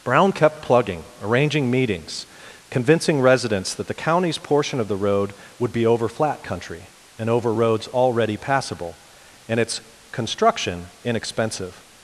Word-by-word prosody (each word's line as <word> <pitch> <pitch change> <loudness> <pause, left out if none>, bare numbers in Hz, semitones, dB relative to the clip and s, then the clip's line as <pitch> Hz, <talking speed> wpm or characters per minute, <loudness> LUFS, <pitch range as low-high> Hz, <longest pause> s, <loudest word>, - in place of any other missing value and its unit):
Brown 165 +10 +5
kept 155 -3 +2
plugging, 110 - +2 0.2
arranging 135 +5 +2
meetings, 120 - -1 0.4
convincing 150 +3 +3
residents 120 -7 +3
that - - -8
the - - -4
county's 165 0 +1
portion 145 -2 0
of 110 - -2
the 105 - -3
road 100 0 0 0.3
would 125 +1 -1
be 115 -1 0
over 115 0 +3
flat - - -2
country - - -10 0.3
and 110 0 -3
over 120 -1 +1
roads 115 0 +1
already 120 -4 +1
passable, 125 -10 -3 0.5
and 115 +1 +1
its 115 0 -1 0.3
construction 110 - 0 0.2
inexpensive. 110 -5 -4
120 Hz, 140 wpm, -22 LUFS, 110-135 Hz, 0.5 s, Brown